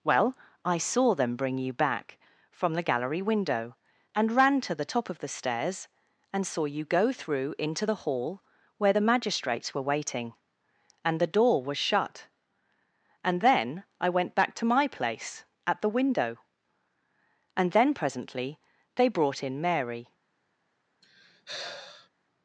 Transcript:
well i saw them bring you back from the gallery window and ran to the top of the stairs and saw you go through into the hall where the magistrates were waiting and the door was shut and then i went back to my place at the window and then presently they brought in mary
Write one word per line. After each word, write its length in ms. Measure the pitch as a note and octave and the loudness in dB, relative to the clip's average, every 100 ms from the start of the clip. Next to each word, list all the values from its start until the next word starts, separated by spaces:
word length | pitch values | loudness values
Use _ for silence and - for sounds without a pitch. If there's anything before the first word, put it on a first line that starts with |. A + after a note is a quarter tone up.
well 320 | D#3 B2+ A#3 - - _ | 4 4 4 -2 -20 _
i 140 | F3 E3+ | -2 -2
saw 340 | - B3 B3+ | 0 2 2
them 220 | D#3 A#2+ | 4 0
bring 240 | A#2+ C3+ C3 | 0 -2 -2
you 140 | C3 | -4
back 440 | A#2+ D3 A#2 - - _ _ _ | -2 -2 -2 -8 -20 _ _ _
from 240 | _ F3 | _ -2
the 100 | D#3+ | 0
gallery 380 | D#3+ A#2+ B2 E3 | 0 0 0 -2
window 540 | G3 A3 F3 A#2+ A#2 - _ _ _ | 0 0 0 -2 -4 -14 _ _ _
and 200 | G#3 A3 | 0 2
ran 240 | A#3+ C4+ C#4 | 4 4 2
to 120 | - | -2
the 160 | D#3 D3 | -6 -2
top 220 | A#3+ A3+ | -4 -4
of 80 | F3 | -8
the 80 | C#3+ | -8
stairs 600 | - B2+ A#2 D3+ F#3+ - _ _ _ _ | -6 -4 -2 -4 -6 -14 _ _ _ _
and 120 | G3 | -4
saw 200 | F#3 - | -4 -2
you 200 | D3 D3 | -4 -4
go 280 | D#3 F3 A3+ | 0 2 2
through 400 | C4 - C#3 C#3 - | -2 -4 -2 -2 -4
into 260 | D#3 D#3 | -4 -2
the 240 | G#3 G#3+ - | -2 -2 -2
hall 340 | B2+ C3 F#3+ _ _ _ _ | -2 -4 -8 _ _ _ _
where 160 | G3+ | 2
the 160 | G#3 G#3+ | 4 4
magistrates 680 | B3 A3 - C3+ A#2+ - | 2 0 -4 -2 -4 -4
were 80 | C#3+ | -4
waiting 540 | C3+ D3 D3 B2+ A#2 - _ _ _ _ _ _ | -2 -2 -2 -6 -6 -12 _ _ _ _ _ _
and 160 | E3+ D#3+ | -2 0
the 140 | E3+ | 2
door 300 | G3+ B3 D#3+ | 4 4 4
was 160 | B2+ C#3+ | 0 -4
shut 480 | - G#3 C#3 - - _ _ _ _ _ _ _ _ _ | 0 0 0 -10 -20 _ _ _ _ _ _ _ _ _
and 180 | F3+ F3+ | -2 4
then 440 | A3+ G3+ A#2 E3+ - _ | 4 4 0 -6 -14 _
i 120 | F3 | 0
went 240 | F3+ F3 | 0 0
back 180 | - - - | 0 0 0
to 80 | |
my 220 | A#3 B3 D4 | 2 2 0
place 580 | - A#2+ A2+ - - _ _ | -2 -4 -4 -12 -14 _ _
at 160 | - - | -4 -2
the 140 | G#3+ | 0
window 440 | A3+ C4+ A3 A#2 A#2+ _ _ _ _ _ _ _ _ _ _ _ | 0 0 0 -2 -6 _ _ _ _ _ _ _ _ _ _ _
and 160 | - F3+ | 0 4
then 220 | G#3 C4+ | 4 4
presently 680 | C#4+ C#3+ B2+ - B2+ B2+ D3+ _ _ _ | 2 -2 -4 -8 -8 -8 -10 _ _ _
they 120 | - B3 | 2 2
brought 360 | F3 C#3+ C3 | 4 0 0
in 180 | C3+ C3+ | -6 -2
mary 480 | F3 E3 A#2+ A#2+ A#2+ _ _ _ _ _ _ _ _ _ _ _ _ _ - - - - - - _ _ _ _ | 0 0 -2 -6 -12 _ _ _ _ _ _ _ _ _ _ _ _ _ -14 -12 -12 -14 -18 -20 _ _ _ _